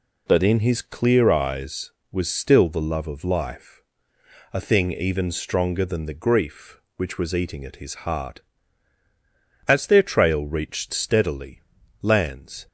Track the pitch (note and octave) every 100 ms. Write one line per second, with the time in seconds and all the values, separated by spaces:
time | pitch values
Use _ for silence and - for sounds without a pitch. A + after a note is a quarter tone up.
0 | _ _ - F2 F#2+ A2+ A2+ A#2+ - -
1 | A#2+ B2 A2+ D#2 C2+ C2+ D2+ - - _
2 | _ F#2+ E2+ - - C3+ F2 E2 D#2 D#2+
3 | D#2 C#2+ F2+ F2+ C2 B1+ - _ _ _
4 | _ _ _ - _ - - G#2 F2+ -
5 | F#2 F#2 F2+ - - F#2 F2+ F2 F#2 E2
6 | D#2 D#2 A#2 A#2 D2 - - - _ -
7 | F#2 - E2+ F2+ F2+ D2+ C2+ - C#2 -
8 | - D#2 C2 - _ _ _ _ _ _
9 | _ _ _ _ _ _ - C#3 - G3+
10 | F#3+ - E2+ D2+ D2 D#2 D#2 - - -
11 | - A2 F2+ C#2 C2+ - _ _ _ _
12 | G#2 A2 D#2 C2 C2+ - -